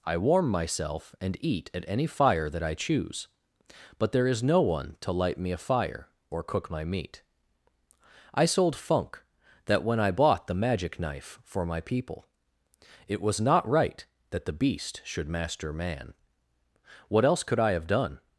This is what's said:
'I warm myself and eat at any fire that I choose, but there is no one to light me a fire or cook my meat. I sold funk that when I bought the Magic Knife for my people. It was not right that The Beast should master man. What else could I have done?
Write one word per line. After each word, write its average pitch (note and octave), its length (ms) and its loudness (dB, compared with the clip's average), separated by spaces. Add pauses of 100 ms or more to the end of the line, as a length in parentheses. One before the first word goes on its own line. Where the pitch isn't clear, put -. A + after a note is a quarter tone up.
'I E2 140 -2
warm D3+ 320 2
myself D#2+ 720 -4
and F#2+ 200 -2
eat A2+ 320 -2
at F2 140 -6
any B2 200 -2
fire F2+ 420 2
that D#2+ 140 -4
I D#2+ 100 -2
choose, - 540 -4 (720)
but A2 120 0
there B2+ 160 2
is A#2+ 160 0
no D#3+ 180 4
one D#2 400 -2
to - 100 -4
light F2+ 260 0
me F2+ 140 -2
a F2 60 -2
fire - 520 -2 (200)
or E2 140 -6
cook - 280 -4
my D#2 120 -4
meat. F2 380 -6 (1120)
I D#3 120 4
sold E3+ 300 4
funk - 480 -2 (420)
that G2+ 180 2
when A2+ 160 0
I G2+ 120 4
bought A#2+ 360 4
the F2+ 80 -2
Magic G2 440 0
Knife D2 440 -6
for F2+ 220 -4
my E2 160 -4
people. - 440 -6 (840)
It G2+ 140 -4
was G2+ 180 0
not C3 280 2
right C3+ 380 0 (240)
that - 160 -6
The E2 60 -4
Beast G2+ 520 -2
should - 240 -8
master E2 440 -6
man. D#2 420 -6 (960)
What A2 180 6
else E3 180 4
could A#2 160 0
I A2 120 4
have E2 140 0
done? F#2 340 0 (200)